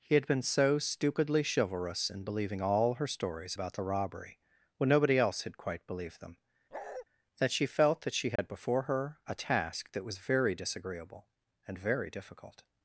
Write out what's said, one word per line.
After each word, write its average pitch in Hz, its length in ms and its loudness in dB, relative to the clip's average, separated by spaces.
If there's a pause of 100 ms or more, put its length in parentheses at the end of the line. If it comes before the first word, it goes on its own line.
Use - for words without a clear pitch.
He - 140 2
had 143 100 6
been 131 160 2
so 143 380 4
stupidly 147 640 2
chivalrous 90 640 0
in 98 140 -8
believing 104 360 -2
all 104 360 4
her 143 120 -2
stories 87 480 -6
about 92 220 -4
the 104 80 -4
robbery 95 560 -4 (380)
when 135 120 2
nobody 143 300 6
else 110 240 2
had 98 140 -8
quite - 300 -6
believed 90 340 -8
them, 85 160 -14 (1000)
that - 120 2
she - 160 0
felt 156 360 2
that 139 120 -4
she - 160 -2
had 104 160 -2
before 123 360 -2
her 135 440 -4
a - 80 -6
task - 580 -2
that 98 120 -6
was 101 140 -8
very 131 360 2
disagreeable 90 720 -8 (400)
and 92 120 -8
very 104 320 -2
difficult. - 560 -14 (180)